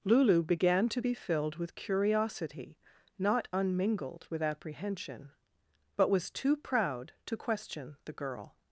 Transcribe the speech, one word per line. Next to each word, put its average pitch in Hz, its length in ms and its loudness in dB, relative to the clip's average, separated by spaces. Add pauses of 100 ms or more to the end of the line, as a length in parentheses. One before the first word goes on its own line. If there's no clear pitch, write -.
Lulu 214 380 6
began 180 480 2
to 247 120 -2
be 247 140 -2
filled 156 440 -2
with 170 180 -6
curiosity 196 1000 -2 (400)
not 208 340 0
unmingled 185 800 -2
with 160 140 -2
apprehension, 151 880 -6 (640)
but 180 160 4
was 185 180 2
too 285 260 2
proud 160 580 -2 (120)
to - 100 -2
question 151 720 -6
the 151 80 -10
girl. 127 420 -8 (160)